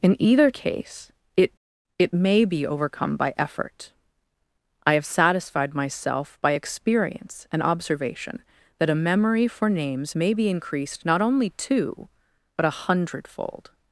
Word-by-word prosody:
In 190 +1 +6
either 275 +6 +7
case 255 - -7 0.3
it 380 +1 +5 0.5
it 180 - +4
may 195 +5 +5
be 165 -8 -2
overcome 145 - -3
by - - 0
effort... - - -5 0.9
I 150 - +5
have 150 -1 +1
satisfied 165 -5 +2
myself 140 0 -4
by 145 - +3
experience 210 +8 -2
and 160 0 -1
observation 165 -4 -3 0.4
that 165 - +1
a 155 - +3
memory 210 +8 +3
for 215 -2 -1
names 145 -7 -2
may 170 +7 +1
be 220 -2 +1
increased 150 -6 -5
not 165 0 +3
only 235 0 +2
two, 270 +10 -3 0.5
but - - -1
a - - -1
hundredfold." 180 -3 -4
175 Hz, 140 wpm, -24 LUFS, 150-215 Hz, 0.9 s, either